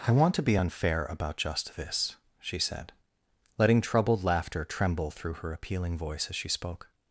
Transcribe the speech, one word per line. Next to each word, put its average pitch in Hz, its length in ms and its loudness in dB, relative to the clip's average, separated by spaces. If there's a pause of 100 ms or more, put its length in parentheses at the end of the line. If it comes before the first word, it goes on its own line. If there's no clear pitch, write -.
"I 117 40 4
want 151 240 6
to 180 60 2
be 120 160 4
unfair 85 500 0
about 78 300 -6
just - 400 -6
this," - 400 -6 (220)
she - 200 -8
said, - 340 -6 (640)
letting 113 240 8
troubled 110 420 2
laughter 85 400 0
tremble 82 460 0
through 82 260 -6
her 82 180 -8
appealing 87 440 -4
voice 78 320 -6
as - 60 -10
she - 140 -8
spoke. - 400 -6 (220)